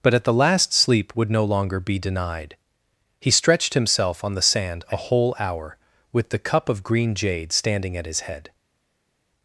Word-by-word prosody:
But 125 - +4
at 120 -2 +3
the 120 - +2
last 165 +9 +4
sleep 115 -5 +4
would 115 -2 -2
no 110 -1 +1
longer 100 -2 -2
be 95 +1 -4
denied. 90 -4 -7 0.6
He - - -1
stretched 165 +1 +4
himself 100 - +1
on 100 -1 -4
the 95 - -6
sand 90 -5 +2
a - - -1
whole 125 0 0
hour, 85 -6 -7 0.3
with 120 -1 -2
the 110 - -3
cup 155 +2 -1
of 100 -6 -3
green 115 +1 -1
jade 90 -5 -4
standing 95 -4 -1
at 85 - -8
his 80 0 -3
head. - - -13
100 Hz, 185 wpm, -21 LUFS, 90-120 Hz, 0.6 s, But